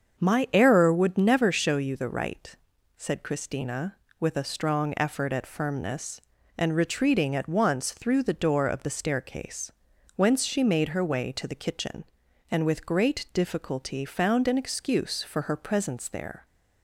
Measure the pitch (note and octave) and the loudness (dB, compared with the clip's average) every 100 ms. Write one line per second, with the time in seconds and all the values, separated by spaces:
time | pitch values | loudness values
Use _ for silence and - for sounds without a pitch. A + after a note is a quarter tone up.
0 | _ _ F3+ A#3+ - F#3 C4 G3 E3+ E3+ | _ _ 2 2 4 6 8 8 8 6
1 | F#3 F#3 G3 C4 A3+ - - C#3+ C3+ C3 | 2 4 4 4 4 2 0 0 -2 -4
2 | B2 - - - - - _ _ _ _ | -4 -4 -6 -8 -18 -20 _ _ _ _
3 | - C#3 - C#3+ - C3+ B2+ B2 F3+ - | -6 -6 -4 -8 -6 -6 -4 -4 -6 -8
4 | _ _ D#3+ C#3+ C#3 - D#3 D3+ D3 - | _ _ -2 0 -6 -4 0 0 0 0
5 | D3+ - C#3 C3 - - D3 C#3+ F#2+ C#3 | -2 0 -2 -2 -6 -6 -4 -2 -4 -6
6 | - - _ _ _ - E3 D#3+ E3 - | -10 -14 _ _ _ -2 0 2 0 0
7 | C4+ A#3 C#3 C#3 - F3+ G#3+ C3 - - | 2 2 0 -2 -2 0 2 0 -4 -6
8 | A#3 C4 B3+ E3 E3 C#3+ C#3 - D3 - | -2 0 0 0 2 2 0 -2 -4 -6
9 | D#3+ C3+ - C#2+ - - - _ _ _ | -4 -4 -4 -12 -10 -12 -14 _ _ _
10 | _ - G3 C4 - C#4 B3+ D#3+ D3+ F3+ | _ 2 2 4 0 0 2 2 0 -2
11 | F3 C3 B2 C3 - C#3+ - - - - | -2 -2 -4 -8 -8 -6 -6 -6 -10 -10
12 | - _ _ _ _ E3 D#3 D#3 - E3+ | -18 _ _ _ _ 0 0 0 0 2
13 | B3 C#4+ - - F3+ E3 - C3+ - C3+ | 2 0 -4 -2 -2 -4 -4 -8 -6 -8
14 | C#3 - F#3 A#3+ B3 C4 C4 - - G#3+ | -6 0 2 2 2 0 -2 -6 0 0
15 | - - - D3+ D3 D3+ - G#3 G3 B2 | 0 -8 -6 -6 -4 -6 -2 -2 -2 -8
16 | - - - - _ _ _ _ | -8 -10 -10 -14 _ _ _ _